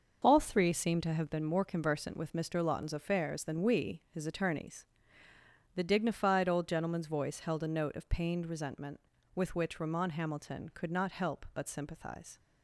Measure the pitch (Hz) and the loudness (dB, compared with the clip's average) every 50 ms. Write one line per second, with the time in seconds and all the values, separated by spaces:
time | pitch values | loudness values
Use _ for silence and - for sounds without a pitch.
0 | _ _ _ _ - 233 285 302 - - - 214 180 170 170 - - 170 170 170 | _ _ _ _ 6 8 8 8 6 4 2 4 4 4 2 2 0 2 2 2
1 | - 165 160 165 160 - - 156 156 156 165 190 190 - - 170 156 156 147 147 | 2 0 0 0 -2 -2 -2 -2 -2 2 2 0 0 0 -2 0 2 2 0 0
2 | - - - - 165 147 - 170 156 - - 175 170 160 147 - - 156 151 147 | -2 -8 -6 -6 -6 -4 -2 -4 -4 -2 -2 0 2 2 0 0 -2 -6 -6 -8
3 | - - 196 185 156 143 151 147 - - 156 160 180 240 240 165 - - 175 160 | -2 0 0 0 0 -2 -4 -6 -4 -4 -2 0 2 4 2 2 2 -2 -6 -10
4 | _ _ _ 165 147 160 - - 196 185 160 - - - - - - _ _ _ | _ _ _ -6 -6 -6 -4 0 0 0 0 -2 -6 -10 -14 -18 -20 _ _ _
5 | _ _ - - - - - - - - - _ _ _ _ 180 180 170 202 214 | _ _ -20 -20 -20 -20 -20 -20 -20 -20 -20 _ _ _ _ -6 2 4 4 4
6 | 220 233 202 - - 196 190 190 185 180 175 175 170 - 175 160 165 165 170 170 | 4 2 0 2 4 4 6 6 4 4 4 2 2 2 0 0 2 0 0 -2
7 | 165 151 156 147 135 139 - - - 170 160 151 160 156 160 160 151 143 - - | -2 -2 -2 0 0 -2 -4 -6 -2 -2 -2 0 0 0 0 0 0 0 -2 -6
8 | - _ - - 170 170 175 175 170 165 165 151 156 135 - - 143 143 147 - | 0 _ 0 2 2 0 0 -2 -2 -4 -6 -6 -6 -6 -6 -8 -10 -12 -12 -14
9 | _ _ _ _ _ _ _ 185 185 - - 175 165 160 - - 165 156 160 165 | _ _ _ _ _ _ _ -2 -2 0 0 -2 -2 -2 -2 -6 -4 -2 0 0
10 | 180 180 147 160 165 156 151 147 - - 135 - - 160 _ - - 160 170 180 | 0 0 -2 -2 -2 -2 -4 -6 -8 -10 -10 -10 -10 -12 _ -8 -6 -2 0 0
11 | 190 185 - - 190 160 139 - - - - - - - - 151 143 - 160 - | 0 -2 -2 -2 -2 -2 -2 -4 -10 -10 -8 -8 -8 -6 -6 -8 -8 -8 -10 -12
12 | - - - - 165 - - _ _ _ _ _ | -10 -10 -10 -10 -14 -16 -20 _ _ _ _ _